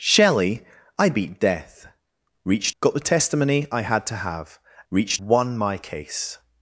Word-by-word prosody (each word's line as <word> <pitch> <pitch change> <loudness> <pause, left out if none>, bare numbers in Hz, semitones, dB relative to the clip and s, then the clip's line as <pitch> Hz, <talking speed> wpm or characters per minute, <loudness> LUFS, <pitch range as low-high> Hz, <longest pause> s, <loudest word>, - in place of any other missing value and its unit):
"'Shelley, 115 - +5 0.3
I - - +5
beat - - -4
death, - - -2 0.6
reached 100 +1 0
got - - +3
the 145 +1 -2
testimony 145 -3 +2
I 120 0 -2
had 110 +1 -1
to 115 - -4
have, 80 -4 -8 0.3
reached 100 +1 0
won 120 +4 +1
my 100 -3 -2
case.'" 75 - -7
110 Hz, 145 wpm, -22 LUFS, 95-140 Hz, 0.6 s, Shelley